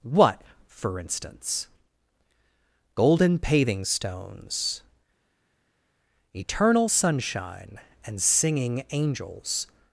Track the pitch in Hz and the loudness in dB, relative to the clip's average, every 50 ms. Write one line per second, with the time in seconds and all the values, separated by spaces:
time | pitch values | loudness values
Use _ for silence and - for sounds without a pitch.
0 | - 117 139 196 190 117 95 - - - - _ _ _ - - - 104 92 90 | -8 0 6 6 6 6 6 -2 -16 -20 -20 _ _ _ -12 -6 -4 -4 -4 -4
1 | 87 85 - - - - - - - - - - - _ _ _ _ _ _ _ | -6 -6 -8 -8 -8 -12 -16 -12 -8 -6 -6 -6 -8 _ _ _ _ _ _ _
2 | _ _ _ _ _ _ _ _ _ _ _ _ _ _ _ _ _ _ _ - | _ _ _ _ _ _ _ _ _ _ _ _ _ _ _ _ _ _ _ 2
3 | 107 139 165 165 185 175 175 165 - - 151 151 135 117 101 98 95 - - - | 4 4 6 6 4 4 4 2 2 2 4 4 4 2 0 -4 -4 -4 -4 -4
4 | - 98 92 90 95 98 98 - - 101 - - - - - - _ _ _ _ | -4 -8 -8 -10 -12 -14 -16 -18 -14 -10 -8 -6 -6 -6 -8 -8 _ _ _ _
5 | _ _ _ _ _ _ _ _ _ _ _ _ _ _ _ _ _ _ _ _ | _ _ _ _ _ _ _ _ _ _ _ _ _ _ _ _ _ _ _ _
6 | _ _ _ _ _ _ - 95 95 - - - 202 226 233 233 233 214 - - | _ _ _ _ _ _ -14 -12 -10 -8 -2 2 4 4 4 4 2 2 0 2
7 | - 175 156 131 - - - 95 92 90 90 92 95 95 101 - - _ _ _ | 2 2 0 0 -2 -4 -6 -6 -8 -8 -14 -16 -18 -18 -20 -20 -20 _ _ _
8 | - - 107 98 - - - - - 160 156 143 127 120 120 117 - _ - 143 | -12 -10 -6 -2 0 2 2 2 2 2 0 0 -2 -2 -4 -4 -6 _ -2 0
9 | 151 151 131 - 92 95 90 92 - - - - - _ _ _ _ _ | 0 0 -2 -4 -8 -12 -14 -14 -8 -6 -6 -6 -6 _ _ _ _ _